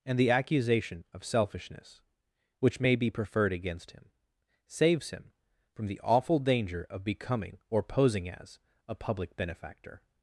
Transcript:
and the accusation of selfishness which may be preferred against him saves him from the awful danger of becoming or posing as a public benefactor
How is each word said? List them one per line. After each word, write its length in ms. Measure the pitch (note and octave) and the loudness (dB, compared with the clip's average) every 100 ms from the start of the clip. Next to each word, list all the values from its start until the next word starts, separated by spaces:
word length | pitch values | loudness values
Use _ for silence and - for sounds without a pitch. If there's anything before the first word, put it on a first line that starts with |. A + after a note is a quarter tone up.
and 120 | - B2+ | 0 2
the 140 | B2 | 4
accusation 720 | B2 C3+ D3+ A#2 A2+ - E2+ - | 4 2 0 4 2 0 -14 -14
of 100 | - | -14
selfishness 760 | - A#2 G2+ F2+ - - - - _ _ _ _ _ _ | -2 0 0 -4 -12 -18 -20 -20 _ _ _ _ _ _
which 200 | B2+ - | 0 2
may 160 | B2+ | 2
be 160 | B2 A#2 | 4 2
preferred 420 | - G#2 A2 G2+ | -2 -2 2 2
against 380 | F2+ F2+ E2+ - | 0 -6 -8 -14
him 180 | - - _ _ _ _ _ | -20 -20 _ _ _ _ _
saves 460 | _ - D#3+ E3+ - | _ 2 2 2 -2
him 200 | F#2 - _ _ _ _ | -12 -14 _ _ _ _
from 100 | - | -8
the 140 | G#2 G2+ | -6 -6
awful 400 | - A#2+ - D#3+ | 2 2 4 2
danger 480 | C3+ B2 G2 E2+ - | 4 2 0 -6 -8
of 140 | G2 | -6
becoming 560 | G2+ G2+ - B2 F#2+ - _ | -4 -4 -4 -4 -4 -12 _
or 140 | A2 | -2
posing 460 | - - C3+ G#2 F2 | 0 2 2 2 -6
as 300 | - - - _ _ - | -12 -18 -20 _ _ -14
a 80 | |
public 400 | A2 - G2 F2 | -8 -4 -4 -6
benefactor 680 | - F2+ E2 E2 - - - _ _ | -6 -6 -6 -14 -16 -20 -20 _ _